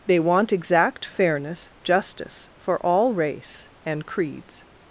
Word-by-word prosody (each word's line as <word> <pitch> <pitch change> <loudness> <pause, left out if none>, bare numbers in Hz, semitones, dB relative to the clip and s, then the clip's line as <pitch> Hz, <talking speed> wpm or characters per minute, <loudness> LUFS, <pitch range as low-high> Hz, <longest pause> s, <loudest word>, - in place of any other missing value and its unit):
They 180 -2 +5
want 180 +7 +3
exact 175 +5 +2
fairness 165 -3 -1
justice 180 +3 -2
for - - -3
all 200 +8 +4
race 155 -8 -5 0.2
and 155 -1 -4
creeds." 150 - -6
175 Hz, 120 wpm, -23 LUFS, 160-190 Hz, 0.2 s, They